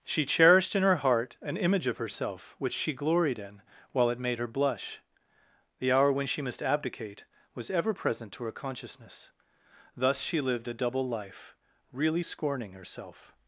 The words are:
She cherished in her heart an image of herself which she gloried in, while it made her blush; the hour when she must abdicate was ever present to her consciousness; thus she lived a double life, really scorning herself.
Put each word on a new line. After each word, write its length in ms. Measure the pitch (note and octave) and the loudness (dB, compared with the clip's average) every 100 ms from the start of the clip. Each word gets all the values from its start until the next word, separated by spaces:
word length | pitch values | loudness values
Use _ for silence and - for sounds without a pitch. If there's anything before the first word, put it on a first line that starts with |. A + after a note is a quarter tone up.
She 220 | - - | -4 -2
cherished 500 | C3+ - E3 F#3 F#3 | 0 6 8 8 6
in 80 | G3+ | 2
her 140 | F#3+ E3 | 4 4
heart 400 | C3+ A#2 B2 - | 4 2 0 -8
an 160 | F3 D#3+ | -6 0
image 300 | F3 G3 B2+ | 2 2 0
of 100 | - | -2
herself 580 | A2 - A2+ F#2+ - - | -4 -2 -4 -6 -14 -6
which 160 | C3 | -4
she 200 | - - | -2 -2
gloried 460 | C3 C#3+ E3+ D#3+ A2 | -2 0 2 0 -2
in, 220 | G2+ G#2 _ - - | -8 -14 _ -20 -4
while 180 | C3 A#2+ | 2 2
it 100 | A#2+ | 2
made 200 | B2 A#2 | -2 -2
her 80 | A#2 | -4
blush; 520 | B2 C#3 G#2+ - - _ _ _ _ _ _ _ _ | 0 0 0 -8 -12 _ _ _ _ _ _ _ _
the 140 | B2+ | 2
hour 200 | C3 C#3+ | 4 4
when 140 | C#3 | 2
she 160 | C#3 - | -2 -2
must 220 | C3 - | -4 -4
abdicate 640 | C#3+ C#3+ C3+ - A2 G2+ - _ _ | 0 0 -2 -6 -10 -10 -20 _ _
was 160 | - A2+ | -10 -2
ever 240 | F#3 F#3+ | 0 0
present 400 | F#3+ C#3 A#2 A2+ | 0 0 -2 -6
to 100 | - | -8
her 60 | A#2 | -8
consciousness; 760 | - C3+ C3 A#2+ - A2 - - _ _ _ _ - - | -6 -8 -8 -10 -12 -14 -16 -18 _ _ _ _ -20 -20
thus 240 | - C3 C#3 | 0 0 0
she 220 | - D#3+ | -2 0
lived 260 | C3 A#2+ A#2+ | 0 -2 -4
a 60 | |
double 340 | A#2 B2 C3 B2+ | -2 0 0 -2
life, 480 | A2+ G2 - - _ _ _ _ | -4 -6 -14 -20 _ _ _ _
really 300 | B2+ D#3 E3 | -2 0 0
scorning 500 | F3 - D3+ C3+ G#2 | -4 -4 -4 -2 -6
herself. 640 | F#2+ F#2 - F#2+ - - _ | -10 -10 -10 -12 -16 -20 _